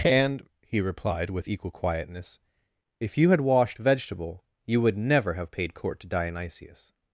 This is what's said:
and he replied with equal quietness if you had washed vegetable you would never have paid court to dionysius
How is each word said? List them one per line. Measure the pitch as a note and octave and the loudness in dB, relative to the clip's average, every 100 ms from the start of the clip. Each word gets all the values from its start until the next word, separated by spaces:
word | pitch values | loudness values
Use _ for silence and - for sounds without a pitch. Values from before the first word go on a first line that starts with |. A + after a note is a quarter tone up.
and | C3 C3 C3+ C#3 - _ | 6 4 2 -2 -10 _
he | _ A2 | _ -2
replied | F#2 - G#2+ E2+ F2+ | -2 -2 -4 -2 -4
with | F#2 - | -4 -6
equal | G#2 F#2 | -6 -6
quietness | - F2+ E2 D2+ F2 F2+ - _ _ _ _ _ _ | -4 -4 -2 -6 -12 -16 -20 _ _ _ _ _ _
if | A2+ - | -4 2
you | E3 | 4
had | F3+ | 4
washed | C3+ C3 A#2+ - | 4 4 2 0
vegetable | A#2+ C3+ - F2+ E2 F2 _ _ | 2 2 -2 -8 -8 -10 _ _
you | - A#2+ | 0 2
would | A#2 G2+ | 4 2
never | A#2 D3 G2 | 2 2 0
have | E2+ F2 | -6 -8
paid | - F2 | -6 -6
court | - G2 F#2+ | -4 -8 -8
to | F2+ | -6
dionysius | F2+ E2+ E2+ F2 - - - _ _ _ | -4 -4 -6 -10 -12 -20 -20 _ _ _